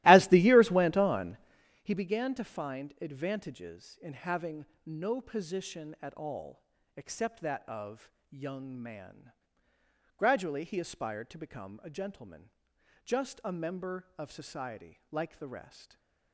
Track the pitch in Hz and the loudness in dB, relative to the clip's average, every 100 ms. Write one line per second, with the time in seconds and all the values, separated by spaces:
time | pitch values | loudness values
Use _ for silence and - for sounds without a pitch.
0 | - 185 - 185 196 247 220 180 175 196 | 12 12 12 8 10 10 8 4 4 4
1 | 196 107 87 101 - _ _ _ - 190 | 2 0 -4 -10 -20 _ _ _ -6 -4
2 | 180 214 262 254 220 - 147 131 143 - | -2 -4 -4 -6 -8 -8 -8 -8 -10 -10
3 | 165 135 170 208 170 127 87 85 - - | -12 -6 -6 -4 -8 -12 -14 -14 -20 -18
4 | 175 131 180 175 165 151 143 _ - 156 | -16 -12 -6 -6 -6 -12 -16 _ -14 -8
5 | 190 254 247 220 160 190 185 170 151 160 | -6 -6 -6 -8 -6 -8 -8 -14 -14 -12
6 | 143 - 151 113 76 65 _ _ _ - | -14 -10 -10 -8 -12 -18 _ _ _ -20
7 | - - 226 226 160 131 - 110 104 110 | -16 -8 -8 -6 -8 -8 -8 -10 -10 -14
8 | - _ _ 139 139 135 135 127 117 107 | -20 _ _ -14 -12 -12 -12 -12 -12 -14
9 | 92 104 120 _ _ _ _ _ _ _ | -18 -20 -20 _ _ _ _ _ _ _
10 | _ _ 214 269 180 143 170 185 170 - | _ _ 0 2 -2 -6 -6 -8 -8 -8
11 | 113 107 120 160 156 127 95 104 170 151 | -8 -8 -10 -14 -14 -12 -14 -14 -14 -10
12 | 196 196 110 78 98 _ _ _ _ _ | -10 -12 -20 -20 -20 _ _ _ _ _
13 | - 247 269 - 202 175 160 185 185 185 | -4 -4 -4 -10 -8 -6 -6 -6 -8 -10
14 | - - 147 - 143 151 127 104 85 78 | -12 -16 -14 -14 -14 -10 -10 -12 -18 -20
15 | _ 151 160 - 143 107 - - - _ | _ -6 -6 -10 -14 -14 -16 -20 -20 _
16 | _ _ _ | _ _ _